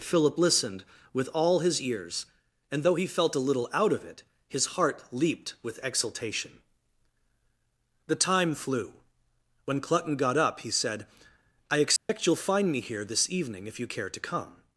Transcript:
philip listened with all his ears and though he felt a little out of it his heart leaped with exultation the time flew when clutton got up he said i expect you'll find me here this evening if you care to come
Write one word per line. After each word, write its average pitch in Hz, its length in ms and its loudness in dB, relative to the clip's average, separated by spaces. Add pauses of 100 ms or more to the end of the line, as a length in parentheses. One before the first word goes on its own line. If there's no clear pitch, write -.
philip 151 340 4
listened 131 460 2 (300)
with 127 200 -2
all 170 260 4
his 156 220 0
ears 107 440 -6 (440)
and 143 140 -4
though 175 120 4
he 180 100 0
felt 160 300 0
a 131 100 0
little 127 260 0
out 196 200 4
of 120 120 -2
it 85 200 -16 (240)
his 131 200 0
heart - 440 0
leaped 131 500 -2
with 113 200 -8
exultation 117 720 -4 (1600)
the 156 80 2
time 175 380 2
flew 127 400 -4 (720)
when 135 160 -2
clutton 160 340 0
got 131 220 2
up 147 220 2
he 117 100 -8
said 107 380 -2 (640)
i 151 80 2
expect - 480 2
you'll 160 80 6
find 190 360 2
me 127 80 0
here 107 240 -6
this 110 240 0
evening 120 380 -4
if 107 140 -10
you 117 80 -4
care 95 220 -6
to - 100 -10
come 101 380 -6 (200)